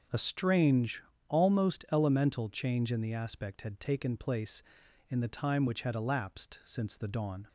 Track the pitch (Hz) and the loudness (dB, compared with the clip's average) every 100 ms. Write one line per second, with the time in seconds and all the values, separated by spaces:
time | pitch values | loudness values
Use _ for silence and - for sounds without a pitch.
0 | _ 117 - - 185 185 151 127 117 - | _ -2 -2 0 4 6 6 6 2 -4
1 | - _ _ 156 185 196 190 - - 151 | -14 _ _ 4 4 4 2 0 -2 2
2 | 151 135 143 - 110 - 131 123 117 117 | 4 4 2 0 -6 -4 -2 0 0 0
3 | 110 113 113 - 101 - 113 101 - 139 | -2 -4 -6 -8 -10 -8 -10 -8 -4 -2
4 | 127 117 - 120 110 - _ - - _ | -2 -4 -2 -4 -4 -10 _ -20 -20 _
5 | _ 123 120 - 143 143 131 113 127 113 | _ -2 -2 -2 -2 2 0 0 -4 -4
6 | 117 139 95 - - - - - 107 - | -2 -4 -4 -10 -16 -16 -10 -6 -6 -6
7 | 107 113 104 92 107 | -6 -4 -6 -8 -12